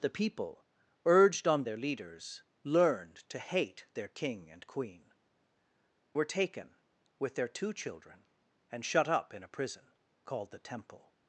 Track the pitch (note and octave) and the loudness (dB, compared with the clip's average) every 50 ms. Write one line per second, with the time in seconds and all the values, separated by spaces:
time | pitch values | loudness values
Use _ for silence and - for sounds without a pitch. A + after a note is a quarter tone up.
0 | - C3+ - - G#3 A3 - - G2+ E2 - - _ _ _ _ _ _ _ _ | -2 -2 0 0 -2 -2 -2 -4 -8 -8 -8 -14 _ _ _ _ _ _ _ _
1 | _ E3+ F3 F#3 G3 F#3+ E3 - - F3 D#3 D3 B2+ A#2 G#2+ A2 B2+ D3 C#3+ A2+ | _ 6 10 10 10 8 6 2 2 2 2 2 2 -2 -4 -4 -4 -4 -4 -6
2 | F#2+ E2+ E2+ E2+ - - - - _ _ _ _ _ C#3+ D3 E3+ F3 E3 B2+ F#2+ | -8 -14 -14 -16 -14 -16 -16 -16 _ _ _ _ _ 2 4 6 6 6 4 0
3 | F2 E2+ - - - _ - B2+ - - F3 F#3 C#3+ F#2 - - - _ _ A#2 | -6 -14 -18 -20 -16 _ -12 -12 -8 -2 0 0 0 -2 -6 -20 -20 _ _ -10
4 | G#2 - _ - D#3 C#3 A#2 G2 E2 D#2 D#2 - - - - C#3 C3 G#2 F2 E2+ | -10 -10 _ -6 -6 -6 -6 -8 -12 -18 -20 -20 -20 -10 -6 -6 -6 -6 -10 -20
5 | _ _ _ _ _ _ _ _ _ _ _ _ _ _ _ _ _ _ _ _ | _ _ _ _ _ _ _ _ _ _ _ _ _ _ _ _ _ _ _ _
6 | _ _ _ D3 D3+ D3+ - F#3 G3 - - - E2 - _ _ _ _ _ _ | _ _ _ 0 0 0 0 -2 -2 -2 -2 -14 -14 -16 _ _ _ _ _ _
7 | _ _ _ _ C3+ B2+ - - B2 A#2 _ - F#3+ G#3+ G#3 - - B2 F2+ D#2 | _ _ _ _ -6 -4 -2 -2 -4 -4 _ -6 -6 -6 -6 -6 -8 -8 -10 -10
8 | C#2+ D#2 E2+ F#2+ _ _ _ _ _ _ _ _ _ _ - A#2+ A2+ - - E3 | -16 -20 -20 -20 _ _ _ _ _ _ _ _ _ _ -12 -8 -8 2 2 2
9 | D3+ D#3 E3 C3 - _ - G2 F#2+ - - - C3+ B2 - - _ _ _ _ | 4 4 0 0 -2 _ -16 -16 -16 -12 -6 -6 -6 -6 -6 -12 _ _ _ _
10 | _ _ _ _ _ - C3+ A#2 G2+ G2 - G2+ _ - B2+ A2+ G#2 - - G2+ | _ _ _ _ _ -8 -8 -8 -8 -10 -14 -18 _ -12 -12 -12 -12 -16 -20 -20
11 | _ _ _ _ _ | _ _ _ _ _